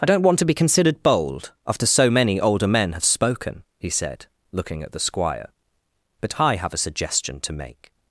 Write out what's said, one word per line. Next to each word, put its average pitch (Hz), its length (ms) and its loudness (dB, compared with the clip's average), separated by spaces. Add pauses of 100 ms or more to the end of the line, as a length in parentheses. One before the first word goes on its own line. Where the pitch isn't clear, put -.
"I 151 60 2
don't 185 160 4
want 180 160 4
to 175 60 2
be 160 100 2
considered 165 480 2
bold 80 480 0 (160)
after - 180 -2
so 131 240 4
many 117 300 2
older 104 280 2
men 101 260 2
have 82 120 -6
spoken," - 560 -2 (160)
he 87 140 -8
said, - 340 -6 (260)
looking 87 300 -6
at - 120 -12
the 80 60 -10
squire, 73 500 -4 (720)
"but - 180 -6
I 151 160 2
have 87 180 -6
a - 100 -4
suggestion - 560 -6
to - 140 -8
make." 67 380 -14 (180)